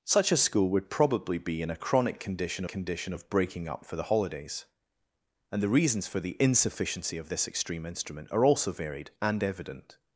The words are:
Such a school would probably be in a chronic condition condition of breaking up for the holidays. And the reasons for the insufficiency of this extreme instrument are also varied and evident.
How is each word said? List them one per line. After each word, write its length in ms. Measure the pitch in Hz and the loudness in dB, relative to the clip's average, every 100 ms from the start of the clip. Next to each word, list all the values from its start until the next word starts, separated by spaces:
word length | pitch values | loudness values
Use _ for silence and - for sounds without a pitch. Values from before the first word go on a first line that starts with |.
Such 280 | - 208 190 | 4 4 6
a 60 | 160 | 4
school 320 | - 107 95 | 4 4 4
would 200 | 95 - | 2 0
probably 480 | - 147 113 90 87 | 2 4 4 0 -4
be 240 | 85 82 | -2 -2
in 80 | 82 | -2
a 60 | |
chronic 440 | 82 - 131 120 - | -4 2 2 2 -4
condition 460 | - 92 87 - 90 | -6 -4 -4 -4 -6
condition 460 | 98 90 87 - | -4 -4 -4 -6
of 160 | 87 - | -8 0
breaking 400 | 101 90 87 82 | 2 2 -4 -6
up 160 | 65 | -8
for 120 | - | -6
the 80 | 82 | -6
holidays. 640 | 78 110 92 76 69 - - _ _ _ _ _ _ _ _ | 0 2 2 -6 -10 -12 -12 _ _ _ _ _ _ _ _
And 100 | 110 | -2
the 80 | 101 | 2
reasons 380 | 131 160 110 - | 4 2 0 -4
for 120 | 98 | -4
the 180 | 90 - | -4 2
insufficiency 800 | 131 120 110 - 95 92 - 82 | 2 4 0 -2 -4 -4 -6 -6
of 120 | 80 | -6
this 180 | 87 - | -4 -4
extreme 380 | - - 85 | -4 -4 -6
instrument 460 | 82 87 - 76 - | -6 -8 -8 -10 -4
are 140 | 107 | 4
also 260 | 131 143 - | 4 4 0
varied 400 | 85 78 71 76 _ | -4 -6 -6 -12 _
and 220 | 107 107 | 0 0
evident. 540 | 98 92 - 67 - - _ | -2 -2 -10 -12 -16 -20 _